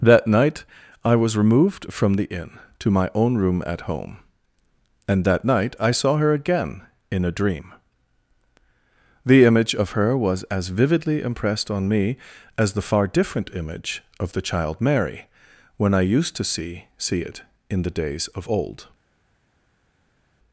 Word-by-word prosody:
That 120 -1 +8
night 120 +9 +3 0.4
I 120 0 +5
was 115 -2 +1
removed 125 - +3
from 100 -4 +1
the 100 0 -1
inn 90 -5 -11 0.2
to - - 0
my 95 -2 +2
own 115 +3 +2
room 90 -3 +1
at 85 0 -6
home; - - -8 0.9
and 95 -2 +2
that 95 +1 +2
night 125 -2 +1
I 110 +1 +2
saw 135 +4 +2
her 150 0 +3
again 170 +4 -2 0.3
in 90 -2 -1
a 85 - -1
dream. 95 -5 -3 1.5
The 130 0 +9
image 115 -2 +5
of 100 -3 -2
her 110 +5 +2
was 95 -7 -1
as 95 -3 -5
vividly 150 - +1
impressed 110 -3 -3
on 100 -1 -2
me 110 +4 0 0.4
as 105 -4 +2
the 100 -3 -4
far 105 -2 +2
different 180 - -2
image 80 -3 -7 0.2
of - - -6
the - - -3
child 80 -2 -4
Mary, 135 0 0 0.5
when 100 -2 +2
I 95 +5 +3
used 160 +1 -1
to - - -4
see 85 +2 -5
see - - -2
it - - -11 0.3
in 95 - -1
the 90 -1 -4
days 75 0 -4
of - - -10
old. - - -4
105 Hz, 160 wpm, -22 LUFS, 95-125 Hz, 1.5 s, The